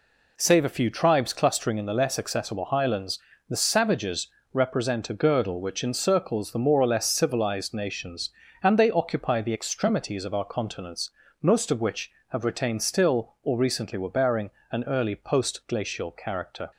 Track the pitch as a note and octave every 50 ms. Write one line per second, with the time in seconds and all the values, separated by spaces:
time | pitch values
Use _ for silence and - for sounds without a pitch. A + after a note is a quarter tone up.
0 | _ _ _ _ _ _ _ - - - F3 E3+ C#3+ C3+ - - B2 A2 - -
1 | - D#3+ D#3+ C#3+ A#2+ - - - - C3+ - - - B2 A2 G#2+ G2+ G2+ G#2 A#2+
2 | C3+ B2+ - - - - - A2+ G#2+ - A2 F#2+ F2+ - C3+ C#3 C#3 C3 A2 G2
3 | F#2+ F#2 - - _ _ - _ _ _ C3 - - - - G#3+ A3+ G#3+ F3+ A2+
4 | G#2 F#2+ F2 E2+ - _ _ _ _ _ - C3 B2+ - - C3+ A2+ C3 B2 A2+
5 | G#2+ - G#2+ G#2 - D#3 D3 C3 A2 G2 F2 F2+ F#2 F#2+ - - - B2 B2+ -
6 | - F#3+ F#3+ F3+ - - A#2+ G#2+ G2+ - - A#2 B2 C#3+ D3+ C#3 C3 A#2+ A#2 A2
7 | - - - - E3 D#3 B2+ A#2 G#2+ G2+ G2+ G2 F#2+ - - G#2+ G#2 G2+ - -
8 | - F2+ F2 E2+ - - _ _ - - _ _ - F#3+ A3 G#3+ A3 A3+ - E3+
9 | E3 - - C#3+ - - B2 A2+ G#2+ A#2 A2 - - - - - - A3+ A3+ D#3
10 | - - G#2 G2 F#2 G2+ G2+ G2+ G2 - - B2 A2+ G#2 - - F#2 F2 E2+ -
11 | - - _ _ - - _ _ - D#3+ A3 A#3 - - C#3+ A2+ A2+ G#2 - -
12 | - - _ _ _ _ - A#2+ G#2+ A#2 A2+ - C3+ A#2+ A2+ G#2+ - - - G3
13 | F#3 E3 C3 A#2 A2+ - _ _ _ - B2+ A#2 B2+ B2+ - - A#2 - - G2
14 | F#2+ F2+ - C3 C3+ B2+ A#2+ A2 G#2 G2 _ _ _ _ - A#2+ B2 C#3+ C#3 C3
15 | A#2+ G#2+ G2+ - _ - D3 C3+ A#2+ - - - _ - A#2+ A2 G2 - - -
16 | F#2 E2+ - - - A2 G2 F2+ F2 - - - F2+ E2 _